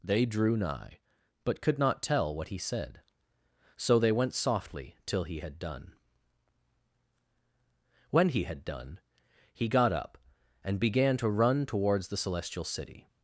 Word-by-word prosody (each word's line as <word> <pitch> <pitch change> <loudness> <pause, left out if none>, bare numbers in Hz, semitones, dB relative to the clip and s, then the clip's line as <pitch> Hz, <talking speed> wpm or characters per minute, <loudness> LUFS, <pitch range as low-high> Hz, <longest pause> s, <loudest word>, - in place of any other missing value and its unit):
They 105 +6 +3
drew 110 0 +2
nigh, 85 - -5 0.4
but - - -2
could 150 -1 +2
not 135 -2 +2
tell 140 - +1
what 80 +1 -6
he 95 - -7
said; 90 - -5 0.8
so 120 -1 +5
they 115 -1 +4
went 125 +3 +1
softly - - -2
till - - -1
he 80 -2 -8
had 75 +2 -11
done. 75 -7 -9 2.2
When 175 +4 +6
he - - 0
had 80 -5 -9
done, 70 +5 -9 0.5
he 115 - -2
got 120 0 +5
up - - -5 0.5
and 95 0 -2
began 130 +4 +3
to 115 - 0
run 120 +7 +3
towards 100 -4 0
the 100 - -6
Celestial 90 -3 -3
City. - - -7
105 Hz, 150 wpm, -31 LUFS, 90-125 Hz, 2.2 s, When